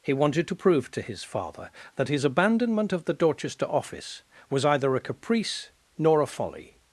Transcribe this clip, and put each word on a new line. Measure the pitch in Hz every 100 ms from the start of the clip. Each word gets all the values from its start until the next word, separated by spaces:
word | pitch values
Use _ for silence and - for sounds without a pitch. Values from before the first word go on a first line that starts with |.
He | -
wanted | 135 147 143 165
to |
prove | 180 - 151 -
to | -
his | 104 95
father | - 113 85 - 87 - - -
that | 131
his | 143
abandonment | 139 135 196 226 240 214 214
of | 185
the | 165
Dorchester | 156 165 143 151 -
office | - 143 - - - - _ - _
was | 139
either | 147 147 135
a | 131
caprice | - 131 - 233 196 - - _ _ -
nor | 160 156
a | 135
folly. | - 92 76 - _ _